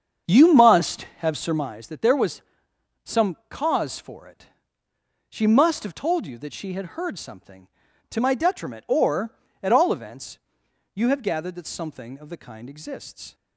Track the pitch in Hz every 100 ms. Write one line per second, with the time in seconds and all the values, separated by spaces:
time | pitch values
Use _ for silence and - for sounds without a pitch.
0 | _ _ - 208 339 285 233 175 170 -
1 | - _ 160 151 - 156 135 110 113 156
2 | 226 277 196 - _ _ _ _ _ _
3 | - 226 202 160 _ - 311 247 147 -
4 | - 101 87 _ _ _ _ _ _ _
5 | _ _ _ - 214 226 330 - 190 -
6 | 311 359 180 117 143 - 196 185 180 -
7 | 359 202 - 98 - 92 95 _ _ _
8 | _ - 254 247 330 381 156 113 - 285
9 | 196 151 220 _ _ _ 190 247 339 156
10 | 107 127 - - _ _ _ _ _ -
11 | 240 277 208 160 170 175 160 - 160 139
12 | 117 139 151 170 - 110 123 151 269 269
13 | - - - _ _